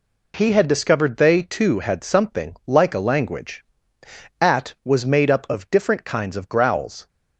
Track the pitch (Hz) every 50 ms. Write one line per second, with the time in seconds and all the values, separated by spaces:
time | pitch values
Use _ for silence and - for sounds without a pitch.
0 | _ _ _ _ _ _ - - 208 226 202 208 190 143 147 - - - 165 143
1 | 156 139 113 - 151 156 170 180 175 _ - - 220 196 123 95 85 - 95 87
2 | - - - 190 214 208 _ - 78 78 - - _ - 127 151 185 180 - 98
3 | 98 113 131 151 123 - 85 67 - - - - _ _ _ _ _ _ _ _
4 | - - - - - - _ _ 170 180 143 127 - - - _ _ 127 139 127
5 | 113 131 143 147 147 139 135 135 - - 123 101 - _ - 196 - - 220 -
6 | _ - - 117 104 95 90 101 90 _ - 113 120 127 101 76 67 57 - -
7 | - _ _ _ _ _ _